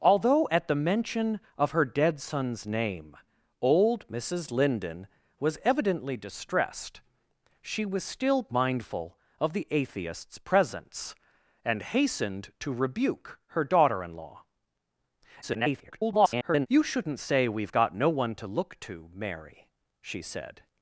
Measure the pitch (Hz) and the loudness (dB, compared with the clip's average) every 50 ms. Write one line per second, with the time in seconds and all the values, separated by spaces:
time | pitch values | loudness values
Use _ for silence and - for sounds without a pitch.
0 | - 170 202 196 165 240 277 311 320 - 160 170 - - 202 143 147 165 196 226 | 8 6 6 6 6 4 4 4 4 4 2 0 2 2 0 2 2 2 0 0
1 | 226 - - 226 220 220 214 208 _ _ _ - 147 143 - 170 147 127 - 143 | -2 -2 -4 -2 -2 -2 -2 -4 _ _ _ 0 0 2 4 2 0 2 2 2
2 | 147 170 160 139 - - - 143 131 123 117 104 - 104 107 110 113 107 95 82 | 2 2 2 -2 -8 -6 -4 -2 -2 -2 -4 -6 -6 -4 -2 -2 -2 -2 -4 -6
3 | 78 76 71 - _ _ _ _ _ _ _ _ - 127 147 175 202 226 240 220 | -12 -16 -20 -20 _ _ _ _ _ _ _ _ 2 4 6 6 6 4 2 0
4 | - _ 113 120 - - 180 175 160 - 120 123 139 143 127 107 92 85 80 85 | -6 _ -8 -6 -4 -4 -6 -6 -4 -2 2 2 4 4 2 0 -2 -6 -8 -8
5 | 98 - _ _ _ _ _ _ 139 156 156 - - 226 262 294 220 202 180 143 | -12 -16 _ _ _ _ _ _ -2 -2 -2 0 0 2 2 2 0 0 -2 -2
6 | 107 139 131 107 - 101 - - - - - 180 120 - - - - - - - | -4 -6 -8 -6 -8 -12 -12 -12 -12 -2 0 0 0 0 -4 -14 -14 -14 -16 -20
7 | _ _ _ _ _ _ _ _ _ _ _ _ _ - - - 214 196 190 185 | _ _ _ _ _ _ _ _ _ _ _ _ _ -8 -6 -4 -4 -2 -4 -4
8 | - - - _ 254 269 269 269 220 _ 120 123 127 127 131 123 107 - - 90 | -4 -6 -8 _ 2 2 2 2 0 _ 0 2 2 2 2 -2 -4 -4 -6 -6
9 | 82 87 _ _ _ _ _ _ 151 156 160 196 156 _ 135 151 135 - - 101 | -6 -8 _ _ _ _ _ _ -2 0 0 -4 -4 _ -2 -2 -2 -2 -6 -8
10 | 87 82 85 - - _ - - _ - 180 196 180 107 - 85 - _ - - | -6 -6 -8 -10 -14 _ -20 -20 _ 4 4 4 4 4 -2 -10 -10 _ -14 -12
11 | - - - _ _ _ _ _ _ _ _ _ _ 117 113 104 90 - - 254 | -12 -12 -14 _ _ _ _ _ _ _ _ _ _ -2 -2 -2 -4 -2 0 0
12 | 285 269 - - 120 101 95 98 98 - _ _ - 147 127 117 135 131 131 214 | 0 0 0 -2 -4 -4 -4 -8 -10 -12 _ _ -6 -6 -2 -2 -2 -2 0 0
13 | 262 254 139 - _ - - _ _ _ - 170 147 131 185 175 151 135 110 92 | -2 -2 -2 -4 _ -20 -20 _ _ _ -4 -4 0 4 6 6 6 6 4 -2
14 | 90 85 82 82 80 78 - - - _ _ _ _ _ _ _ _ _ _ _ | -6 -8 -10 -12 -14 -14 -16 -20 -20 _ _ _ _ _ _ _ _ _ _ _
15 | _ _ _ _ _ _ - - - - 120 107 117 143 135 - - - - - | _ _ _ _ _ _ -20 -16 -6 -6 -2 0 0 -2 -2 -4 -10 -20 -8 -4
16 | 220 226 196 214 202 - - 123 - - 165 147 135 - 247 302 302 - - 262 | -4 0 4 4 4 4 4 -2 -2 0 0 0 2 2 2 2 2 2 -4 -4
17 | - 156 139 - - - 151 135 127 120 104 110 104 95 - 120 113 - - 98 | -4 -4 -6 -6 -2 0 2 2 2 2 0 -2 -4 0 2 2 2 2 2 0
18 | 131 170 160 135 123 117 107 - 113 95 101 156 190 _ - _ - - 95 82 | 0 2 2 0 -2 -2 -4 -8 -10 -6 -4 -4 -6 _ -10 _ -12 -12 -12 -12
19 | 80 85 87 98 107 101 87 80 78 71 - - _ _ _ _ _ _ _ _ | -14 -16 -10 -8 -8 -6 -6 -8 -12 -16 -20 -20 _ _ _ _ _ _ _ _
20 | - - - 95 - - - 92 65 - - - _ _ _ _ | -14 -10 -10 -10 -10 -8 -10 -10 -10 -10 -16 -20 _ _ _ _